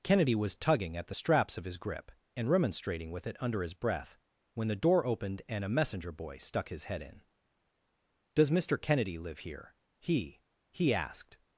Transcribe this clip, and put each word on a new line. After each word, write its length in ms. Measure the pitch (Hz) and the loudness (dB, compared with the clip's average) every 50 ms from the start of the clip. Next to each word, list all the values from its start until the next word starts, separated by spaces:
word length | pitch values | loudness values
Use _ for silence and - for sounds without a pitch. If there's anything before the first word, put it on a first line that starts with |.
| - | 4
Kennedy 320 | - 196 196 165 127 113 | 4 6 6 6 6 4
was 200 | 104 104 98 - | 2 2 0 -2
tugging 420 | _ - 156 160 117 98 82 82 | _ 2 2 2 2 2 -4 -4
at 100 | 85 87 | -6 -6
the 80 | - | -4
straps 440 | 95 - - - 160 139 107 - - | -6 -4 2 4 4 4 4 2 -4
of 80 | - 85 | -6 -6
his 120 | 92 87 | -6 -8
grip 340 | 87 - 101 82 - - - - _ _ _ _ | -6 -6 -6 -6 -6 -10 -16 -20 _ _ _ _
and 120 | 123 117 120 | -4 0 2
remonstrating 640 | 160 190 165 107 - - - 104 87 82 82 80 | 2 4 2 2 0 -2 -4 -4 -4 -4 -4 -6
with 160 | 85 90 - | -8 -6 -8
it 100 | 120 - - | -8 -8 -4
under 220 | 131 120 113 101 | -4 -2 -2 -2
his 120 | 90 82 92 | -2 -4 -4
breath, 420 | _ - 117 95 76 65 - - _ _ _ _ _ _ _ _ | _ -2 0 0 -2 -6 -12 -20 _ _ _ _ _ _ _ _
when 140 | 110 110 110 | -4 -2 -2
the 60 | 107 | -2
door 300 | 101 - 170 185 180 - | 2 4 4 4 4 4
opened 380 | 127 113 - 107 98 98 98 - - | 2 -2 -2 -2 -6 -6 -6 -6 -6
and 160 | 113 104 101 | -4 -4 -2
a 40 | 95 | 0
messenger 420 | 113 147 - - - 92 80 87 | 0 0 0 0 -2 -4 -6 -8
boy 260 | 80 80 82 76 69 | -8 -8 -10 -10 -8
stuck 320 | 67 - - - 110 - - | -8 -10 -4 -2 -4 -4 -2
his 160 | 87 80 - | -8 -10 -6
head 180 | - 101 78 | -6 -6 -6
in. 180 | 76 64 50 - _ _ _ _ _ _ _ _ _ _ _ _ _ _ _ _ _ _ _ _ _ _ | -6 -10 -16 -20 _ _ _ _ _ _ _ _ _ _ _ _ _ _ _ _ _ _ _ _ _ _
"Does 180 | _ 151 156 135 | _ 4 6 6
Mister 260 | 156 180 170 - 147 | 6 2 2 2 0
Kennedy 420 | - - - 151 139 110 95 85 82 | -2 2 2 2 2 2 -2 -4 -6
live 200 | 82 85 78 - | -6 -8 -8 -8
here?" 360 | - 85 73 71 - - _ _ _ _ _ _ | -10 -10 -10 -10 -12 -18 _ _ _ _ _ _
he 420 | - - 170 127 85 71 - _ _ _ _ _ _ _ | -2 0 0 0 0 -4 -12 _ _ _ _ _ _ _
he 220 | _ - 175 147 110 | _ 0 2 2 2
asked. 420 | 92 78 - - - - _ - _ _ _ _ | 2 0 -2 -6 -10 -10 _ -16 _ _ _ _